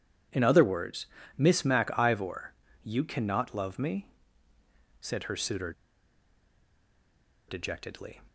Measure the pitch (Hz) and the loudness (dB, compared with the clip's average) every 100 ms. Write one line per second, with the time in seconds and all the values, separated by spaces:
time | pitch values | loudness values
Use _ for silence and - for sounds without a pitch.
0 | _ _ _ 143 120 160 113 90 92 - | _ _ _ 2 6 8 6 2 -6 -12
1 | - - - - 147 - 135 127 107 - | -14 -20 -18 2 4 4 2 2 2 2
2 | 120 104 92 87 - _ _ _ 113 113 | 2 2 -2 -8 -14 _ _ _ -6 -4
3 | 160 - 104 101 120 104 95 95 143 196 | -4 -4 -2 -2 -2 -6 -6 -6 -6 -6
4 | - _ _ _ _ _ _ _ _ _ | -10 _ _ _ _ _ _ _ _ _
5 | - 110 - 98 - 101 87 - _ _ | -8 -8 -6 -6 -4 -4 -6 -10 _ _
6 | _ _ _ _ _ _ _ _ _ _ | _ _ _ _ _ _ _ _ _ _
7 | _ _ _ _ _ 90 90 82 - - | _ _ _ _ _ -10 -8 -10 -12 -14
8 | 95 - - | -16 -16 -20